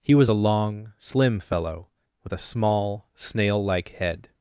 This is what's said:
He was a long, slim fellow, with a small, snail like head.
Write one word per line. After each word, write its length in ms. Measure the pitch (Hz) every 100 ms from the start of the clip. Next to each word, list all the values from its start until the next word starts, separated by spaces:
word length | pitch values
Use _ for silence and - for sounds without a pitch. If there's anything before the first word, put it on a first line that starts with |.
He 140 | -
was 160 | 143 120
a 40 |
long, 600 | 107 104 107 107 104 107 _
slim 440 | - 131 131 107
fellow, 480 | - 87 82 82 85 _ _ _
with 100 | -
a 80 | 98
small, 680 | - 117 110 107 101 104 _
snail 500 | _ - 113 101 104
like 240 | 98 90 -
head. 400 | - 90 82 - _